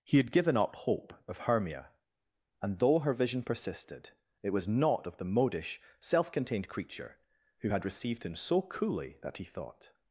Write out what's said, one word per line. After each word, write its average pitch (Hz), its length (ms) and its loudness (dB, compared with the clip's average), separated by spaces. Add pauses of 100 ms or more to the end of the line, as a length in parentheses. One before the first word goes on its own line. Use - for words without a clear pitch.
He - 140 4
had 123 140 4
given - 260 4
up - 180 2
hope - 380 -2 (140)
of - 120 -8
Hermia, 90 500 0 (720)
and 98 180 -2
though 147 200 6
her 143 140 0
vision 123 300 0
persisted, - 680 -6 (320)
it 101 80 -2
was 92 160 0
not 127 400 2
of 87 100 -10
the 92 80 -8
modish, 95 540 0 (200)
self - 320 2
contained 123 380 -2
creature - 500 -10 (420)
who 107 100 0
had 98 160 2
received 117 400 0
him 82 100 -6
so 180 280 2
coolly 87 600 -4
that - 160 -8
he 95 60 -8
thought. - 480 -12 (180)